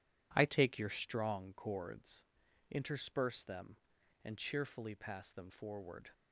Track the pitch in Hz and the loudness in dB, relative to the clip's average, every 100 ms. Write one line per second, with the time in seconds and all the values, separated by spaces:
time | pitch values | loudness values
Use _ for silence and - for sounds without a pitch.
0 | _ _ _ - 147 - 131 - 104 - | _ _ _ 6 8 8 6 4 -2 -2
1 | - 117 110 101 95 95 110 98 87 104 | -2 0 2 0 -4 -6 -2 -2 -2 -8
2 | - - - _ _ _ _ 143 131 143 | -8 -10 -12 _ _ _ _ -4 -2 -4
3 | - - 127 - - 92 101 110 _ _ | 0 2 2 0 -6 -8 -8 -16 _ _
4 | _ _ 110 107 - 147 139 - 110 104 | _ _ -8 -4 -2 0 -2 -4 -6 -6
5 | - 95 - - 92 - 107 104 90 - | -8 -6 -8 -10 -12 -8 -6 -6 -6 -10
6 | - - _ | -12 -20 _